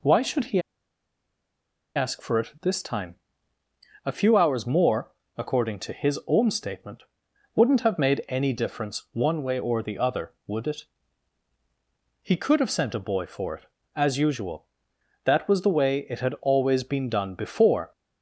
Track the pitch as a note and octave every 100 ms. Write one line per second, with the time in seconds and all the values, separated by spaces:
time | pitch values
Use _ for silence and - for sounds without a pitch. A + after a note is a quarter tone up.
0 | C3+ F#3 C4+ D#4 - F#3+ - _ _ _
1 | _ _ _ _ _ _ _ _ _ C#3+
2 | C3 - - A#2 A2+ - F#3 F#3 - A2+
3 | F2+ F2+ _ _ _ _ _ _ _ -
4 | - - G#3 G#3+ E3 B2+ G#2+ D3+ D#3+ A2
5 | - _ _ - - B2+ A2 G2+ - -
6 | C#3+ C#3+ - D#3 A#3+ - G2+ F#2+ G#2 -
7 | _ _ _ _ _ - A#3 C4+ A3+ F3+
8 | C3+ C#3 - C3 C#3 A#2 A2 - G#2 -
9 | _ A#2 C3+ E3 C3 C3 A#2+ A#2 G#2+ G#2
10 | B2+ G2 E2 _ - G#2+ C3+ D3 - _
11 | _ _ _ _ _ _ _ _ _ _
12 | _ _ - F3+ - D4 B3+ - C3 A2
13 | G2 F#2+ F2 - F2+ D#2 _ _ _ -
14 | D3 C3 D3+ C3+ F#2+ D#2 _ _ _ _
15 | _ _ - C#3 - G3 G3 D#3 C3+ C#3
16 | - A#2+ B2+ - C#3 C3+ C3 C3 B2 C#3
17 | C3 G#2+ G2 F2+ G#2+ - A3 G#2 E2 _
18 | _ _